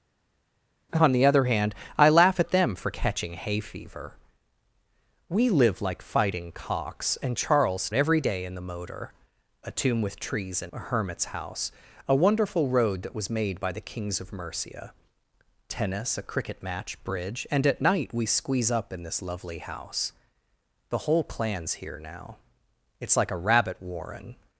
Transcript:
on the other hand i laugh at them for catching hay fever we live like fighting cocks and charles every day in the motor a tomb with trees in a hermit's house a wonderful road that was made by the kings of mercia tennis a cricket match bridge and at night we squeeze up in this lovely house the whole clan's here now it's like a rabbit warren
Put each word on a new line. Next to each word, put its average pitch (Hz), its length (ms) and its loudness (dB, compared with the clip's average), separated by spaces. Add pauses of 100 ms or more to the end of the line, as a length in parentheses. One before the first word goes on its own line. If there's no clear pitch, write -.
(920)
on 156 200 6
the 127 120 6
other 139 200 8
hand 107 300 2 (220)
i 151 120 8
laugh 170 320 6
at - 100 0
them 175 240 4
for - 160 -4
catching 92 440 -2
hay 104 260 -2
fever - 540 -10 (1120)
we 226 200 2
live 127 320 6
like 95 220 -2
fighting 92 480 0
cocks - 680 -4
and 123 180 -2
charles 110 580 2
every 147 280 2
day 98 220 0
in 90 100 -6
the 90 80 -8
motor 90 500 -8 (520)
a - 80 -8
tomb 117 300 2
with 101 160 -2
trees 95 420 -4
in 90 140 -8
a - 60 -8
hermit's 98 460 -2
house 85 460 -8 (380)
a 135 60 6
wonderful 180 520 2
road 113 340 2
that 92 140 -8
was 107 140 -6
made 107 320 -2
by 92 100 -2
the 90 100 -8
kings 104 380 -6
of 95 140 -10
mercia 90 600 -8 (760)
tennis 101 480 -2
a - 60 -8
cricket - 380 -6
match 92 440 -8
bridge 95 440 -6
and 139 160 0
at 143 160 2
night 170 320 0
we 117 120 0
squeeze 123 440 0
up 117 220 -2
in 87 120 -8
this 82 180 -6
lovely 87 380 -6
house - 520 -8 (800)
the - 180 -2
whole 160 160 4
clan's 101 520 -4
here 78 220 -10
now 85 420 -12 (600)
it's - 160 -2
like 113 160 2
a 95 60 -2
rabbit 104 420 2
warren 92 560 -10 (240)